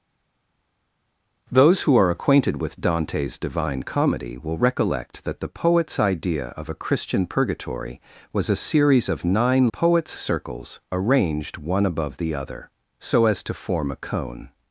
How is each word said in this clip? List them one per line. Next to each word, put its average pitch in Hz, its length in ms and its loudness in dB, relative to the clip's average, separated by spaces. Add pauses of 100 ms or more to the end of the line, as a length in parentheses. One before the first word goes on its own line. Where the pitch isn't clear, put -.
(1500)
Those 151 320 6
who 139 140 4
are 95 140 6
acquainted 90 500 2
with 78 200 -6
Dante's 80 580 -2
Divine 73 460 -4
Comedy 90 520 -2
will 78 220 -6
recollect 98 680 -2
that - 160 -6
the 82 80 -4
poet's 170 500 0
idea 85 500 0 (100)
of 78 100 -8
a 80 60 -6
Christian - 520 -2
Purgatory 67 760 -4 (320)
was 98 160 0
a 101 60 4
series 143 520 2
of 82 160 -2
nine 120 440 2
poet's 170 500 0
circles - 680 -6 (120)
arranged 92 680 0
one 87 260 0
above 78 340 -2
the 82 140 -2
other, 65 380 -8 (300)
so 117 260 2
as 107 160 2
to - 120 -6
form 78 360 -2
a 67 60 -4
cone. 62 560 -6 (180)